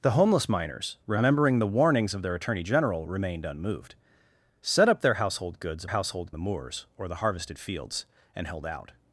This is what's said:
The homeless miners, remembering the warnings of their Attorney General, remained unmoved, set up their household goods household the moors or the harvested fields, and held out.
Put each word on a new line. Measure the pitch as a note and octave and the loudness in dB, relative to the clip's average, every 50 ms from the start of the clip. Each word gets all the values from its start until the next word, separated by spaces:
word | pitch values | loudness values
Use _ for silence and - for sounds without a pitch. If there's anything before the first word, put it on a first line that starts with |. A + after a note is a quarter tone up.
| - | 4
The | C3+ | 4
homeless | G#2+ D3 F#3+ A3 G#3 D3 - - | 4 6 6 6 4 2 2 0
miners, | G#2+ F2 E2 D#2 B1+ - - - - _ _ | 0 0 0 -4 -6 -8 -10 -12 -12 _ _
remembering | - G#2+ G#2 A#2 C3+ C#3+ C#3+ D3 C#3 B2+ A#2+ | -2 2 4 6 4 6 6 6 4 4 4
the | A2 | 2
warnings | G2+ G2+ A#2+ D3+ E3 D3 A#2+ G#2+ G2 - | 2 4 4 4 6 6 4 2 0 -2
of | G2 F2+ | -4 -2
their | F2+ F2 | -2 -4
Attorney | F2 - - A2 F#2 E2+ | -2 -2 -2 -2 -2 -2
General, | F#2 A#2+ D#3 D#3+ A#2+ F2+ D#2+ D#2+ | 0 0 2 2 2 -2 -2 -4
remained | D#2+ F#2 G2 G2 F#2 F2 E2 D#2 | -4 -4 -2 -2 -2 -4 -4 -6
unmoved, | D#2+ C#2+ D2+ E2+ G#2 G2 C2 - - - _ _ _ _ _ _ _ _ _ _ _ _ _ | -6 -6 -4 -4 -4 -4 -6 -8 -16 -20 _ _ _ _ _ _ _ _ _ _ _ _ _
set | - - - - G#3 A#3 | -6 -2 4 4 6 4
up | G#3+ - | 4 4
their | - C3+ A2 | 2 2 2
household | G#2 A2 G2 - - F#2 F2 F2 _ | 2 0 -2 -2 -4 -6 -8 -8 _
goods | - E2+ D#2+ D#2+ F#2+ F#2 | -6 -6 -6 -6 -6 -4
household | G#2+ G#2 F#2 - - F#2 F2 E2+ | -2 -2 -2 -2 -6 -8 -8 -8
the | - | -8
moors | D#2 F2 G2+ G2+ D#2 B1+ B1+ - - - _ _ | -6 -4 -4 -4 -4 -6 -10 -12 -12 -14 _ _
or | - G2 F2 | -10 -8 -8
the | E2+ | -6
harvested | F2+ A2 A2 F#2+ F2 - - E2 - | -2 -2 -2 -2 -2 -8 -10 -12 -12
fields, | - - F#2+ D#2 B1+ - - - - _ _ _ _ _ _ | -8 -8 -8 -8 -8 -8 -10 -10 -10 _ _ _ _ _ _
and | F#2 F2 | -10 -8
held | D#2 F2+ D#2+ D2 | -8 -8 -8 -8
out. | D#2+ D#2+ C#2+ - - - _ _ _ | -8 -8 -8 -12 -16 -20 _ _ _